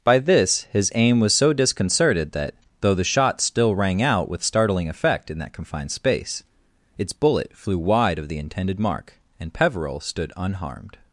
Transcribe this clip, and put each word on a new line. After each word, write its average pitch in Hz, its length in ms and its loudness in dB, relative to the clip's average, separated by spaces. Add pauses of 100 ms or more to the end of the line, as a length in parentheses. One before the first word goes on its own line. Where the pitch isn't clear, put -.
By 123 140 6
this 135 540 4
his 101 240 2
aim 120 240 4
was 104 140 4
so 151 200 4
disconcerted 127 760 0
that, 73 240 -4 (260)
though 101 140 4
the 90 80 0
shot 131 360 0
still 117 360 0
rang 95 260 0
out 117 280 0
with 87 140 -6
startling 98 460 0
effect 120 400 -4
in 78 100 -8
that - 140 -10
confined 73 380 -8
space, - 520 -4 (540)
its 104 160 -6
bullet 131 460 -2
flew 95 220 -4
wide 95 400 2
of 76 100 -10
the 76 100 -6
intended 92 400 -6
mark, 104 360 -4 (260)
and 85 120 -10
Peveril 82 460 -2
stood - 380 -8
unharmed. 92 600 -8 (140)